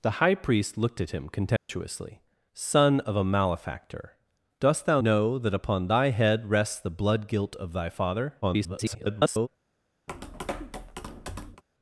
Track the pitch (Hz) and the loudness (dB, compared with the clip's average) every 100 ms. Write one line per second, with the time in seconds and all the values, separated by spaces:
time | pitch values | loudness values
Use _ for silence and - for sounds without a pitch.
0 | 113 - 170 196 - 110 98 - 117 - | -2 2 2 2 2 0 0 -4 -4 -4
1 | 90 80 73 - 95 120 - 92 82 - | -6 -6 -6 -4 0 -2 -2 -8 -8 -10
2 | - - _ _ _ - - 147 143 139 | -12 -14 _ _ _ -12 2 4 6 4
3 | - 101 95 98 95 85 - 65 _ - | 2 0 2 2 2 0 -6 -12 _ -14
4 | - _ _ _ _ _ 135 151 - 147 | -14 _ _ _ _ _ 2 2 2 4
5 | 113 107 110 131 113 92 - 98 90 113 | 4 4 4 0 0 -2 0 0 2 4
6 | 139 113 110 113 107 104 107 - 98 85 | 4 4 4 2 2 2 2 -4 -6 0
7 | 104 110 104 107 98 - 92 90 85 - | 2 2 0 -2 -2 -6 -6 -4 -6 -2
8 | 92 95 139 - 98 104 90 92 110 - | -2 -2 -6 -2 0 2 0 -4 -6 -2
9 | 104 107 - 110 117 _ _ _ _ _ | -6 0 0 0 -2 _ _ _ _ _
10 | - - - - - - 285 - - - | -16 -14 -14 -12 -8 -8 -10 -14 -14 -14
11 | - - - - - - _ _ | -14 -14 -12 -12 -14 -20 _ _